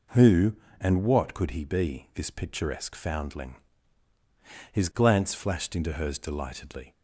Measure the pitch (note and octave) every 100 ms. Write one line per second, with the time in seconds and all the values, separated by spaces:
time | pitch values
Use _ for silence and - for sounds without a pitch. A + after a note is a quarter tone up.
0 | _ A#2+ B2 F2 G#2 A2 _ - F#2+ F#2
1 | G#2+ B2+ D#2+ - F2+ C#2+ D2 F2+ E2+ B1+
2 | _ - E2 - F2+ - D#2 C2 - -
3 | - D#2 D2 C#2+ C2 C2 _ _ _ _
4 | _ _ _ _ - - - G#2+ F2 -
5 | A#2 G2 F#2+ - G2+ F2 - F2 D#2+ D2+
6 | D2+ C#2+ - D2 C2+ - C#2 C2 B1 _